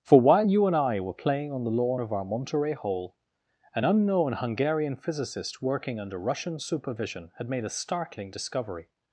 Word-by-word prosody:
For 140 - +11
while 180 - +8
you 205 0 +5
and 180 - +3
I 130 -9 +2
were 95 0 -5
playing 145 +4 -1
on 130 -3 -4
the 115 - -1
lawn 125 +2 +1
of 115 -3 -5
our 100 -1 -1
Monterey 135 +8 -1
hole, 90 -7 -5 0.6
an - - +1
unknown 190 - +4
Hungarian 135 +5 0
physicist 140 -3 -5
working 130 -3 -2
under 100 -2 -8
Russian 160 - -3
supervision 115 - -5
had 120 +1 -7
made 125 -4 -2
a 105 - -4
startling 160 - -5
discovery. 95 - -6
130 Hz, 180 wpm, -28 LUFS, 110-150 Hz, 0.6 s, For